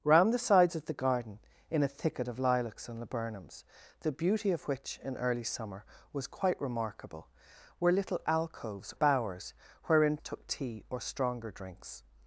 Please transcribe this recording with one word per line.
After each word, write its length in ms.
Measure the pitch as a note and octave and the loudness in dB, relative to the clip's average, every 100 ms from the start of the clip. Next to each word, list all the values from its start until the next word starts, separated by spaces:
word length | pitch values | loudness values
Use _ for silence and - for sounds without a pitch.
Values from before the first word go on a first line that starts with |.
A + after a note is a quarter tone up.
Round 300 | D3 D#3+ G3+ | 8 8 8
the 60 | A#3 | 2
sides 360 | - G3 F3+ | 6 8 8
of 100 | D#3+ | 4
the 80 | - | -6
garden, 440 | D3 C3 B2+ A#2 G2+ - _ _ | -2 0 0 -2 -12 -16 _ _
in 140 | D#3 | 0
a 40 | C#3 | 0
thicket 400 | - D#3+ - B2 | 0 -2 -2 -4
of 120 | A#2 | 0
lilacs 500 | C3 B2 A#2+ - - | 2 2 0 -8 -12
and 100 | A#2 | -10
laburnums, 640 | A#2 A#2+ A2+ G#2 D#2+ - - - - _ | -6 -4 -4 -6 -12 -18 -20 -20 -20 _
the 120 | D#3 | -6
beauty 380 | C#3 E3+ G#3+ G3+ | 0 0 2 0
of 180 | E3+ - | -2 -2
which, 320 | C3+ - - | -6 -6 -10
in 120 | C3+ | -8
early 280 | B2+ B2+ A#2+ | -2 0 -2
summer, 420 | A#2+ - G#2+ G2 - - - | -4 -6 -8 -10 -14 -20 -10
was 140 | C#3+ | -8
quite 340 | - - F#3+ - | -8 -2 -2 0
remarkable, 680 | C3+ A#2 A2 - - D#2 - - - - - _ | -2 -2 -4 -6 -14 -14 -14 -20 -20 -20 -20 _
were 120 | F3 | 2
little 280 | F#3 F#3+ F#3+ | 2 0 -4
alcoves 680 | - D#3+ E3 - A2+ G2+ - | 0 0 -2 -6 -8 -8 -10
bowers 600 | - D3 C3+ A2 F#2 - - - - | 2 2 4 0 -6 -12 -18 -20 -20
wherein 320 | - D#3 D3+ D3+ | 2 4 4 0
took 260 | - - | -8 -12
tea 400 | - - C3 A2 - | -10 -8 -6 -8 -8
or 100 | G#2 | -8
stronger 480 | - - B2+ B2 A2 | -8 -2 -2 -2 -10
drinks. 540 | - F#2+ F2+ - - - - | -10 -10 -10 -16 -18 -20 -20